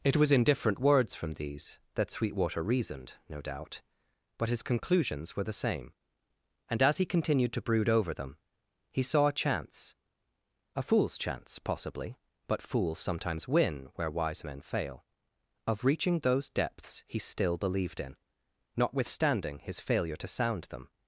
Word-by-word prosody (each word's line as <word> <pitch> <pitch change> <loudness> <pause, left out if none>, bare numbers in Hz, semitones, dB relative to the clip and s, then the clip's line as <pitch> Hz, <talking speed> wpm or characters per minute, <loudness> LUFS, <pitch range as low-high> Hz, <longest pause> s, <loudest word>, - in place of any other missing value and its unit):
It 140 +1 +3
was 150 -1 +6
in 130 -4 +6
different 115 -7 +2
words 135 -5 +4
from 80 -2 -6
these 75 -1 -1 0.2
that - - -1
Sweetwater 95 -6 -1
reasoned, 105 - 0 0.2
no 75 - -9
doubt, 70 -1 -8 0.6
but 115 - -1
his 120 -1 +3
conclusions 120 - 0
were 100 - -2
the 110 - -4
same, - - 0 0.8
and 115 +2 -2
as 140 +3 +7
he 185 - +2
continued 150 -9 +1
to - - -2
brood 115 -1 +1
over 110 -7 +3
them, 70 -1 -9 0.5
he 130 - -1
saw 145 +2 +6
a 145 - 0
chance - - -1 0.8
a - - -3
fool's - - +2
chance, - - -3
possibly, - - -4 0.3
(but - - -2
fools 80 0 -2
sometimes 85 -1 +1
win 125 - +1
where 80 -2 -3
wise 80 0 -1
men 70 -2 -10
fail) 65 - -6 0.6
of 110 +1 -2
reaching 165 +6 +2
those 130 0 +2
depths - - -1
he - - -5
still 85 -2 +2
believed 95 -1 -3
in, 65 - -8 0.6
notwithstanding 70 0 +1
his - - -1
failure 80 -2 -1
to 90 - -8
sound 115 -4 +2
them. 65 +1 -13
110 Hz, 160 wpm, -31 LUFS, 80-130 Hz, 0.8 s, as